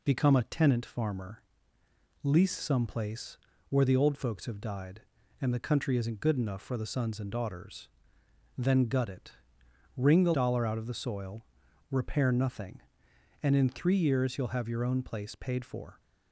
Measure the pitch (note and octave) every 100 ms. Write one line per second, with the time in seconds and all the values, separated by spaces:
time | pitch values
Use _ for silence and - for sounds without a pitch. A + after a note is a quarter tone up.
0 | - C3 D3 C3+ - - D#3 A#2+ - -
1 | G#2+ G2 F#2 A2 _ _ _ _ _ _
2 | _ _ C#3 D3+ F#3+ - - C3 A#2 A#2
3 | G#2+ A2+ - - _ _ _ C#3 C3 C3
4 | D3 C#3+ B2 G#2 - G2+ G#2+ G2 F#2+ F#2+
5 | _ _ _ _ B2+ A#2+ - D3 C#3+ B2
6 | A#2 G#2+ D3+ C#3+ G#2+ F#2+ - A#2+ G#2+ C3
7 | A#2 G#2 G#2 A#2+ A2+ F2+ - - - _
8 | _ _ _ _ _ - B2 C3 A#2+ C3
9 | A2 F#2 - - _ _ - _ _ -
10 | C3+ E3+ F3 D#3 B2 B2 A#2 A2 A2+ A#2+
11 | B2+ G2+ F#2+ A2 _ _ _ _ _ C3+
12 | B2 D3+ C3 B2 C3 - F#2 - _ _
13 | _ _ _ _ C#3+ C#3 C3 - F3 G3
14 | D#3 C3 C3 - B2 B2+ A2+ A#2 B2 B2+
15 | B2+ G#2+ G#2 - - B2+ B2 A2 E2 -
16 | _ _ _